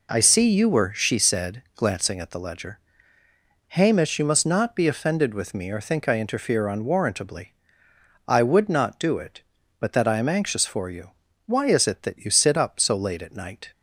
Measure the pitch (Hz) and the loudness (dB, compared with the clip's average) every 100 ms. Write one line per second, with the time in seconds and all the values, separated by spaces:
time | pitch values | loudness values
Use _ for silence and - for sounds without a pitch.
0 | - 113 - - 233 196 226 135 95 - | -2 2 4 6 4 4 4 4 2 -2
1 | - 113 - 95 90 117 _ - 107 92 | -2 2 2 0 -6 -10 _ -2 -2 0
2 | - 92 85 87 90 82 90 110 _ _ | -4 -4 -8 -10 -10 -10 -14 -16 _ _
3 | _ _ _ _ _ _ _ 165 202 202 | _ _ _ _ _ _ _ 2 4 4
4 | 156 - 147 147 156 185 233 - 165 131 | 0 0 0 2 2 0 0 0 0 0
5 | 160 160 135 104 95 101 90 107 - 160 | -2 0 0 -2 -6 -8 -6 -8 -4 -4
6 | - 113 110 110 - 113 104 104 117 185 | 0 -2 -2 -6 -2 0 0 -4 -2 -2
7 | 147 98 98 78 - _ _ _ _ _ | -2 -6 -12 -12 -14 _ _ _ _ _
8 | _ _ - 120 120 180 208 156 113 - | _ _ 2 2 6 2 2 0 0 -2
9 | 165 101 - - _ _ _ _ 113 127 | -4 -2 -6 -16 _ _ _ _ -2 0
10 | 113 110 127 190 196 113 - 107 92 87 | 2 0 0 -2 -4 -4 -4 -4 -8 -10
11 | 87 _ _ _ - 254 285 151 - 95 | -16 _ _ _ -4 -2 2 2 2 -2
12 | - - 107 - 147 151 127 - - 101 | -8 -8 0 2 2 2 -2 0 0 0
13 | 98 85 85 - 92 98 - _ | 0 -4 -10 -12 -12 -14 -20 _